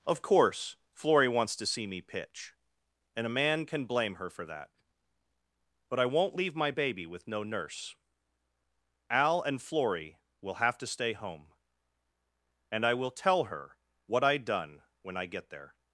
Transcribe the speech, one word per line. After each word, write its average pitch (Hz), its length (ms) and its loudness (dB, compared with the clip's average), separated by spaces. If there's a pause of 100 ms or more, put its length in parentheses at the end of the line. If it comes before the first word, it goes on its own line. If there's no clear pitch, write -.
Of 165 160 0
course - 540 4 (180)
Florrie 147 340 6
wants 117 300 2
to 107 80 -6
see 110 220 -2
me 92 140 -6
pitch - 520 -12 (640)
and 113 100 -4
a 117 40 -2
man 147 360 0
can 147 200 -6
blame 113 300 0
her 90 140 -10
for - 160 -10
that 76 240 -12 (1200)
but 127 100 -2
I 123 60 6
won't 151 300 2
leave 180 200 -2
my 151 160 0
baby 131 360 -2
with 85 220 -12
no 107 160 -4
nurse 104 520 -8 (1120)
Al 151 320 4
and 135 200 -4
Florrie 90 560 -2 (240)
will 95 140 -6
have 120 220 2
to 127 80 -10
stay 117 280 -4
home 85 340 -12 (1200)
and 110 140 0
I 120 80 4
will 127 180 -2
tell 185 340 2
her 73 320 -12 (280)
what 123 180 2
I 143 140 4
done 90 440 -4 (200)
when 92 160 -8
I 92 80 -4
get 87 240 -10
there. 71 240 -16 (200)